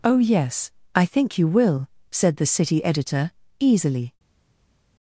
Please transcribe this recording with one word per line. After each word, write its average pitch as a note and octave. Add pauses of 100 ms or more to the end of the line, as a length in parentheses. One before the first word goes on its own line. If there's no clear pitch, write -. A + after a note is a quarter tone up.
"Oh B3
yes, G#3+ (240)
I F3+
think C#4
you E3+
will," D#3+ (200)
said E3
the D3+
city D#3
editor, D3+ (280)
easily. D3 (960)